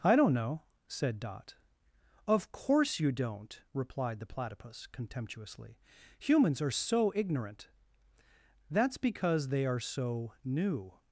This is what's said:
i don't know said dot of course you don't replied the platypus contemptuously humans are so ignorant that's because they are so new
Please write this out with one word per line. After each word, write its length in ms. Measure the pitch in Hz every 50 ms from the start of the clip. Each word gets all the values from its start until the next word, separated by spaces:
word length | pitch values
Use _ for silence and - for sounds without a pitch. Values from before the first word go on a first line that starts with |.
| -
i 120 | 175 226
don't 180 | 277 294 196 131
know 300 | 120 113 117 151 156 _ _ _ _ _
said 320 | _ - - 147 131 113 104
dot 360 | 120 107 92 - - - - _ _ _ _ _ _ _ _ _ _ _ _ - _
of 260 | - 220 208 - _
course 460 | - - - - 277 302 294 - - -
you 120 | 156 143
don't 500 | 127 117 127 117 107 101 107 - - - _ _
replied 460 | - 139 127 - - 139 127 120 113 104
the 80 | 107
platypus 600 | - - - 123 110 107 _ - 117 110 - -
contemptuously 920 | - - - 120 - - 127 117 110 - 113 107 - - - 110 110 - _ _ _ - - - - - _
humans 420 | - - 294 320 254 170 135 -
are 100 | 151 139
so 420 | - - - - 226 233 226 202 180
ignorant 540 | 202 214 185 160 131 113 101 104 - - _ _ _ _ _ _ _ _ _ _ _ _ _ _ _ _ _ _ _ _ _
that's 280 | 147 202 240 269 262
because 500 | - - 247 196 - - 175 165 160 143
they 180 | 131 135 135 135
are 140 | 131 127 120
so 540 | - - - - 127 120 120 117 117 113 - _ -
new 560 | 127 131 151 190 208 170 113 95 92 - _ _ _